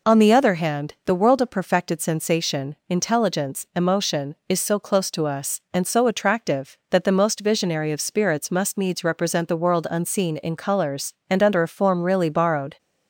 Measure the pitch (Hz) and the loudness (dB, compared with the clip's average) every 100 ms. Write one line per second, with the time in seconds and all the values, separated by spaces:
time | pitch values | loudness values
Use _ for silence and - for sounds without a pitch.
0 | - 220 214 240 262 170 165 147 147 _ | 6 6 8 6 4 0 -2 -4 -8 _
1 | - 185 220 262 240 202 - 180 - 165 | -4 2 2 2 0 -4 0 -2 0 -4
2 | - 160 - 165 - 147 135 151 _ 180 | -2 -4 0 -2 -2 -6 -6 -12 _ -4
3 | - 233 208 165 139 127 - 180 180 196 | 0 0 0 -2 -6 -8 -8 -2 0 0
4 | - 156 139 - _ 185 - 208 - 196 | -2 -4 -6 -12 _ -4 0 -2 0 0
5 | 185 - 151 139 143 - _ 180 180 233 | 0 -4 -4 -4 -6 -10 _ -4 0 2
6 | 247 - 196 226 - 139 135 - _ 185 | 2 0 -2 -2 -2 -4 -4 -18 _ 0
7 | 196 190 214 - 208 214 185 160 156 147 | 2 2 2 0 -2 0 -2 -2 -2 -4
8 | - - 208 151 - 180 196 - 190 175 | -4 -2 0 -2 -2 -2 -2 -2 -4 -2
9 | 170 160 170 175 170 165 175 175 160 170 | -4 -2 -2 -2 -2 0 0 0 -2 -4
10 | 170 - 175 156 165 160 - 196 151 139 | -2 -2 -2 -2 -6 -6 -2 -2 -2 -4
11 | - _ _ 190 208 185 165 - 196 180 | -10 _ _ 2 4 2 -2 0 0 0
12 | 175 190 165 160 170 151 139 - _ _ | 0 0 0 0 0 0 -6 -14 _ _